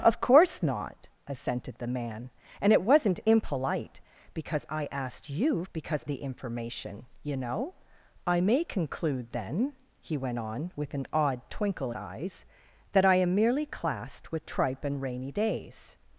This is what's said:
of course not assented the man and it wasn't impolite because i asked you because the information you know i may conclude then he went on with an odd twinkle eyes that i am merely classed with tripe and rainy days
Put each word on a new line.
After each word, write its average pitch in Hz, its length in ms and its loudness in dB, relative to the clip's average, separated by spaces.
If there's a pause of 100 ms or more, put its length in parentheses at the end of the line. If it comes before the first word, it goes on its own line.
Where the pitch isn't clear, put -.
of - 160 6
course 311 440 6
not 113 440 -4 (200)
assented 123 500 -4
the 120 100 -6
man 120 440 -6 (280)
and 208 140 6
it 185 80 6
wasn't 208 440 4
impolite 156 760 0 (320)
because - 360 -4
i 156 220 -4
asked 135 380 -8
you 175 420 0
because - 320 -4
the - 200 -4
information 117 840 -8 (180)
you 147 140 -4
know 131 380 -4 (500)
i 175 160 2
may 220 220 4
conclude 143 680 -2
then 143 400 -2 (280)
he 156 160 -4
went 123 220 -2
on 117 360 -4
with 147 180 -4
an 139 180 -2
odd 143 380 0
twinkle - 440 -2
eyes 104 520 -8 (480)
that 190 100 6
i 190 120 6
am 180 200 4
merely 247 300 2
classed - 680 -6
with 160 140 -4
tripe 135 380 -2
and 143 180 -2
rainy 131 300 -4
days 151 680 -4 (200)